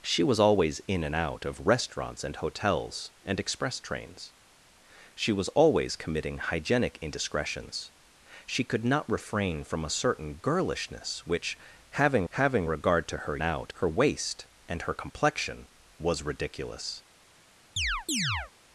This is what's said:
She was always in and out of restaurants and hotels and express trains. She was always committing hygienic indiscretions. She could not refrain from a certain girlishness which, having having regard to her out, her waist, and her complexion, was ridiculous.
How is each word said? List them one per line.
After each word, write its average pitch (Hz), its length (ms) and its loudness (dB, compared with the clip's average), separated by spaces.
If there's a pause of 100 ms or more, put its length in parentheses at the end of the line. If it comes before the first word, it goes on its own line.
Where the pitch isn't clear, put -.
She - 200 2
was 123 160 4
always 98 480 6
in 92 160 2
and 73 100 -2
out 78 320 -2
of 69 220 -2
restaurants 71 560 0
and 73 120 -6
hotels 78 760 -2 (120)
and 95 160 0
express - 400 -4
trains. - 540 -10 (800)
She - 180 0
was 98 180 2
always 107 460 6
committing 73 440 -4
hygienic 87 640 0
indiscretions. - 920 -6 (560)
She - 160 -2
could 113 200 -2
not 131 260 2
refrain 98 540 0
from 80 220 -2
a 73 60 -6
certain 78 440 -2
girlishness - 920 -2
which, - 300 -2 (340)
having 135 400 4
having 131 360 2
regard 80 440 2
to 80 100 -6
her 73 220 -4
out, 78 340 -2
her - 140 0
waist, 90 580 0 (220)
and 85 140 -4
her 80 120 -4
complexion, - 720 -2 (320)
was 80 240 0
ridiculous. 71 800 -6 (1700)